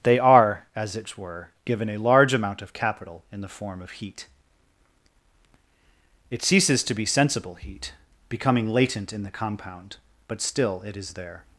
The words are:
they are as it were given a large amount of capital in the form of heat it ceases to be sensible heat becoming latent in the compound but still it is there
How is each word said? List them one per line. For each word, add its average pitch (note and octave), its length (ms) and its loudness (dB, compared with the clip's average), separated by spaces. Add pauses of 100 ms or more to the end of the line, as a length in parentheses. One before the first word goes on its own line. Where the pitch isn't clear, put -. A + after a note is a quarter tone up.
they B2 140 6
are B2 460 6 (120)
as G#2+ 200 -6
it A2 220 -10
were F2 320 -12 (160)
given A2+ 240 -2
a G#2 100 -6
large B2+ 340 6
amount G2+ 280 -2
of G2 120 -18
capital F2+ 580 -6
in G2+ 100 -12
the G2+ 80 -12
form F#2+ 320 -12
of F2+ 100 -16
heat - 360 -14 (2000)
it A#2+ 120 -6
ceases E3 400 4
to A#2 120 -4
be G#2+ 100 -4
sensible A#2+ 500 0
heat - 380 -14 (360)
becoming A#2 420 0
latent A2+ 420 0
in G#2 100 -8
the G2 80 -10
compound G2 680 -10 (300)
but A2+ 140 -8
still G2 460 -2
it G2+ 100 -10
is G2 180 -12
there F2 300 -14 (140)